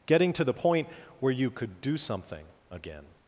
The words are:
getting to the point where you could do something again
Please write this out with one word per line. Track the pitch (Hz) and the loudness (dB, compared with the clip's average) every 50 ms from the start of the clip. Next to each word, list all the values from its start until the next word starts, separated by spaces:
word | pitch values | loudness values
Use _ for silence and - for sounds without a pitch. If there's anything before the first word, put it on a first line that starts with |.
| _ | _
getting | - 156 165 180 180 165 | 4 6 6 6 4 4
to | - 160 | 2 2
the | 127 | 0
point | 123 - - 170 170 165 147 - - - - - - - | 0 2 2 2 2 2 0 -4 -10 -18 -20 -20 -8 0
where | 131 131 | 0 0
you | 131 127 131 123 | 2 2 0 -2
could | 127 - 127 107 92 90 | 0 -4 -8 -8 -8 -6
do | - 135 156 | -4 -2 -2
something | 151 - - 110 95 87 - 87 78 78 80 - _ _ _ | -2 -2 -4 -6 -6 -6 -10 -14 -14 -14 -20 -20 _ _ _
again | 90 87 82 87 78 73 73 76 - _ _ | -16 -14 -12 -12 -14 -14 -18 -20 -20 _ _